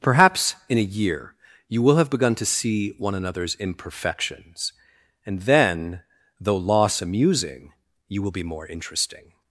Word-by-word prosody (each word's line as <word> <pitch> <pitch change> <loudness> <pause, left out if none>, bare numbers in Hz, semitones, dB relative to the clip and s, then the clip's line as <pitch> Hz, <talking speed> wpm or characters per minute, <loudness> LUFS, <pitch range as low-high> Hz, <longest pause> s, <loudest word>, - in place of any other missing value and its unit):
Perhaps 185 +8 +6
in 125 - +1
a - - +4
year 100 -2 -3 0.3
you 115 +1 -1
will 145 +5 +6
have 165 -3 +4
begun 130 -4 +2
to 110 - -5
see 105 -1 0
one 100 -1 -3
another's 90 -2 -4
imperfections 85 -2 -6 0.5
and 95 -3 -6
then, 90 - +3 0.4
though 100 +1 0
loss 105 +2 +3
amusing, 90 - 0 0.3
you 100 +1 -5
will 100 0 -3
be 95 -1 -6
more 80 -2 -9
interesting. 85 +1 -5
100 Hz, 145 wpm, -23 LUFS, 90-120 Hz, 0.5 s, Perhaps